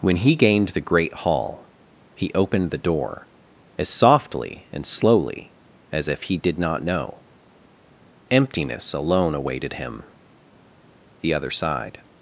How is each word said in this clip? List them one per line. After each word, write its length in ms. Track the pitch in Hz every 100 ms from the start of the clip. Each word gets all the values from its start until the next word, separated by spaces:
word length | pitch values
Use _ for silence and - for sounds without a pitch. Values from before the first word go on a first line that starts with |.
When 160 | 92 90
he 180 | 120
gained 340 | 160 110 104 98
the 120 | 87
great 340 | - 85 82
hall 560 | - 87 73 52 - - _ _ _ _
he 180 | - -
opened 360 | 92 98 98 87
the 80 | 73
door 500 | 87 78 55 50 - _ _ _ _ -
as 100 | 78
softly 760 | - 117 143 - 65 50 - -
and 140 | - -
slowly 680 | - 107 113 69 - - _ _ _ _
as 160 | 78 73
if 160 | 71
he 140 | - 90
did 200 | 90 80
not 240 | 85 80
know 400 | 85 87 55 - - - _ _ _ _ _ _ - _ _
emptiness 640 | 131 135 - 69 58 -
alone 400 | 71 78 92 87
awaited 400 | 73 67 65 -
him 300 | - 62 57 - - _ _ _ - _ _ - _ _ _
the 140 | 85
other 160 | 76 65
side. 500 | - 80 67 55 - _ _